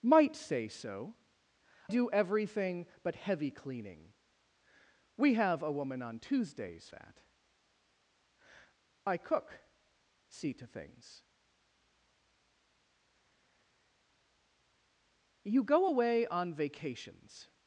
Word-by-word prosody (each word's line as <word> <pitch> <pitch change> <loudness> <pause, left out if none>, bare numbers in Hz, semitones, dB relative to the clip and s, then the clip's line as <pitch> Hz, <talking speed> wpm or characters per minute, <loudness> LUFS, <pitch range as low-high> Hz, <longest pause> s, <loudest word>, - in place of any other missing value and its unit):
"Might 305 +4 +8
say 310 - -3
so. 110 - -10 0.7
do 240 +3 +2
everything 200 -3 +1 0.2
but 175 - -3
heavy 180 -8 -2
cleaning, 105 - -12 1.0
we 275 +1 +6
have 195 -7 +3
a 150 - -2
woman 140 -3 -4
on 115 -2 -8
Tuesdays 200 - -4
that. - - -21 1.8
I - - +1
cook, - - -3 0.7
see - - -6
to - - -17
things." - - -17 4.2
"You 240 +6 +4
go 310 +8 +5
away 235 -8 +4
on 175 -1 -2
vacations?" 145 -4 -8
185 Hz, 85 wpm, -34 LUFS, -, 4.2 s, Might